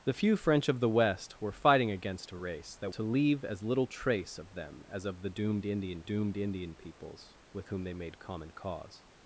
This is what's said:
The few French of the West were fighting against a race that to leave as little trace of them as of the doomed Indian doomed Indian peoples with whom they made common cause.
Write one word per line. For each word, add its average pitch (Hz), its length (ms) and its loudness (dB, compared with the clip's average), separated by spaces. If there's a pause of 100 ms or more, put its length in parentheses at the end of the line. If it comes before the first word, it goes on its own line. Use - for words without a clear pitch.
The 135 100 2
few 208 220 6
French 151 320 4
of 131 120 2
the 117 100 4
West 110 500 4
were 104 120 -2
fighting 131 400 6
against 95 400 -6
a 92 60 -10
race 87 420 -8
that - 160 -4
to 90 120 -6
leave 135 440 2
as 98 160 -4
little 127 240 2
trace 107 500 -2
of 85 160 -14
them 73 400 -10
as 98 140 -6
of 92 160 -4
the 98 80 -4
doomed 104 340 0
Indian 95 380 -4
doomed 104 340 0
Indian 95 380 -4
peoples - 640 -16 (160)
with 95 160 -8
whom 95 140 -4
they 90 100 -6
made 85 260 -8
common 85 320 -8
cause. - 540 -10 (200)